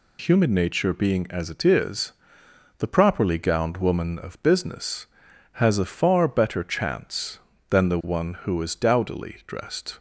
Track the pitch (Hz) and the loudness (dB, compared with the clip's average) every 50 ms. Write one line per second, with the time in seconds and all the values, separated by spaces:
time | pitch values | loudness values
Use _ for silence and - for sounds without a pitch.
0 | _ _ _ - - - 170 196 180 135 101 90 87 87 - - - 95 85 - | _ _ _ -8 0 2 4 4 4 4 4 2 2 0 0 0 -2 -2 0 0
1 | 104 98 95 92 87 - - 90 85 85 80 - - 175 190 123 - 98 98 - | 0 0 0 0 -2 -4 -6 -6 -6 -6 -8 0 2 4 4 4 2 -2 -6 -8
2 | - - _ _ _ _ _ - _ - _ _ _ _ _ _ - - - - | -8 -8 _ _ _ _ _ -20 _ -20 _ _ _ _ _ _ -6 0 4 4
3 | 202 208 185 - 117 90 82 80 - 92 82 80 80 82 85 92 92 90 90 87 | 4 4 4 2 0 0 0 0 0 0 0 0 0 -4 -4 0 0 2 2 2
4 | 82 85 85 - - 82 - - - 151 180 180 180 - - - - - - - | -2 -2 -6 -6 -10 -14 -16 -2 2 2 2 2 0 -8 -10 -10 -10 -10 -10 -10
5 | - _ _ _ _ - - - _ _ _ - 123 113 101 101 92 - - - | -14 _ _ _ _ -20 -20 -20 _ _ _ 2 2 4 4 2 -2 -2 -2 0
6 | 156 175 190 180 170 147 - 120 110 107 - 95 87 - - - - 78 64 53 | 2 2 4 4 2 2 2 0 0 0 0 -6 -6 -4 -6 -4 -4 -4 -6 -8
7 | - _ - - - - - - _ _ _ _ _ _ - 95 92 90 87 85 | -12 _ -10 -10 -10 -10 -12 -18 _ _ _ _ _ _ 2 2 4 4 0 -2
8 | 85 85 87 85 82 85 87 - - 104 90 82 82 82 - _ 117 113 120 123 | -2 -2 -2 -2 -2 -6 -8 -8 -6 -4 -2 -2 -4 -6 -4 _ 0 2 2 2
9 | 107 - - - - - - - _ - - - - - - - - - - - | 0 -2 -8 -10 -10 -12 -14 -18 _ -12 -12 -12 -10 -10 -14 -14 -14 -14 -18 -16